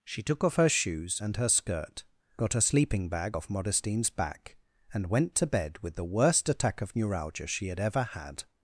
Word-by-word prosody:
She 110 - -8
took 150 +1 -2
off 180 - +3
her 165 -1 +6
shoes 90 - 0
and 105 0 -5
her 120 0 0
skirt, - - +2 0.3
got 115 +1 -1
a 115 - +1
sleeping 110 -8 +3
bag 85 +3 -4
off 80 +3 -6
Modestine's 105 +2 0
back, - - -7 0.4
and 95 -4 -5
went 160 +3 +1
to 175 - +4
bed 95 - -3
with 85 -2 -9
the 85 - -7
worst 125 - +4
attack 125 -7 0
of 105 - -7
neuralgia 95 -9 -4
she 95 - -3
had 90 +1 -7
ever 110 +6 0
had. 75 - -9
105 Hz, 200 wpm, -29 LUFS, 90-125 Hz, 0.4 s, her